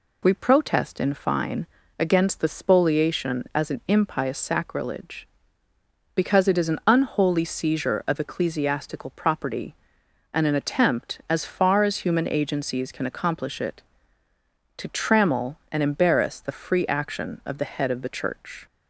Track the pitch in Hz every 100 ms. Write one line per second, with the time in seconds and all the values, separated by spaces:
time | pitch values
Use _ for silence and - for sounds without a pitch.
0 | _ _ 185 196 - 277 - 143 - -
1 | 139 143 - 139 117 135 165 _ _ -
2 | 165 185 190 - 160 - - 185 170 151
3 | 160 - 139 127 - - 156 131 - 208
4 | 208 - 131 135 - - - 143 127 85
5 | - - - _ _ _ _ _ _ _
6 | _ - 180 196 185 175 165 156 - 247
7 | 269 - 185 170 170 - 156 156 131 107
8 | - 143 143 - 175 160 143 143 - 131
9 | 135 - 165 156 135 117 127 - _ _
10 | _ _ _ - 156 143 - - 220 120
11 | - - - 165 - - 220 202 208 202
12 | 180 165 165 151 147 147 - 131 131 -
13 | 127 - 175 165 131 - 110 - _ _
14 | _ _ _ _ _ _ _ - - -
15 | - 220 196 123 123 156 _ 156 147 143
16 | 180 135 95 - - - - 180 - 143
17 | 156 - 180 - - 143 139 - 131 127
18 | 131 - - - - - - _